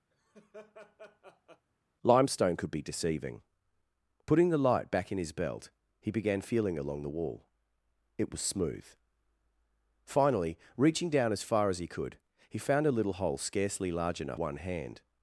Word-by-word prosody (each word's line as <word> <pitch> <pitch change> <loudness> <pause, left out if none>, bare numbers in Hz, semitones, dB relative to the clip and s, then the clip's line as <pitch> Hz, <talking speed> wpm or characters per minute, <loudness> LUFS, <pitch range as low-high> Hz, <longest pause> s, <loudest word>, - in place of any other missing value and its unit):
Limestone 125 -8 +5
could - - -5
be 80 - -4
deceiving. 70 -3 -4 0.8
Putting 170 +4 +6
the 155 -5 +2
light 125 -2 +3
back 100 +2 -1
in 100 - -2
his 85 -4 -4
belt, - - -6 0.3
he 105 - -4
began 105 -3 0
feeling 100 -5 0
along 70 +1 -5
the 70 0 -7
wall. 85 +1 -6 0.7
It - - -2
was - - -7
smooth. - - -2 1.2
Finally, 130 - +3 0.2
reaching 160 +5 +4
down 135 -7 +3
as 100 -2 -1
far 105 -3 +2
as 95 -2 -1
he 85 - -6
could, - - -7 0.3
he - - -7
found 140 +6 +2
a 150 - +5
little 110 -5 +1
hole 95 -7 -2
scarcely 95 +7 -2
large 85 0 -2
enough - - -7
one 70 - -4
hand. 85 +1 -8
100 Hz, 150 wpm, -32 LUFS, 85-125 Hz, 1.2 s, Putting